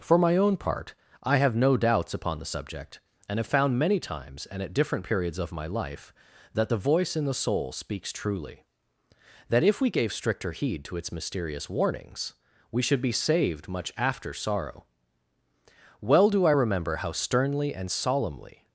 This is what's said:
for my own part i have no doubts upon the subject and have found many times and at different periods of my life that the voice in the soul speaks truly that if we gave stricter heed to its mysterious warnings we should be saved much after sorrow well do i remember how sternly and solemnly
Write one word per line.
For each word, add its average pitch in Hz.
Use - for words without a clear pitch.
for 170
my 175
own 202
part -
i 139
have 135
no 127
doubts 110
upon 82
the 80
subject 73
and 104
have 113
found 139
many 175
times 71
and 98
at 87
different 135
periods 87
of 87
my 80
life 82
that 110
the 117
voice 151
in 151
the 135
soul 85
speaks -
truly 87
that 120
if 202
we 262
gave 123
stricter -
heed 85
to 90
its -
mysterious 78
warnings -
we 123
should 131
be 127
saved 110
much 90
after 120
sorrow 92
well 160
do 196
i 160
remember 98
how 82
sternly 143
and 95
solemnly 87